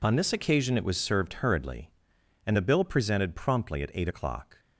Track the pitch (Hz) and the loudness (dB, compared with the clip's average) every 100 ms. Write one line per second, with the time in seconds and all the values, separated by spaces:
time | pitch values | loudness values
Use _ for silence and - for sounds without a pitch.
0 | 110 123 - - - 151 127 120 92 90 | 4 2 2 -2 2 2 2 0 0 -2
1 | - 101 90 - 131 82 65 58 76 _ | 0 0 0 -2 0 0 -2 -10 -14 _
2 | _ _ _ _ - 107 95 160 185 143 | _ _ _ _ 0 0 4 2 2 0
3 | 107 101 95 - - 127 - 73 71 - | 0 0 0 -2 -2 -2 -2 -4 -4 -2
4 | 87 - 71 55 - - _ | -4 -4 -6 -8 -12 -20 _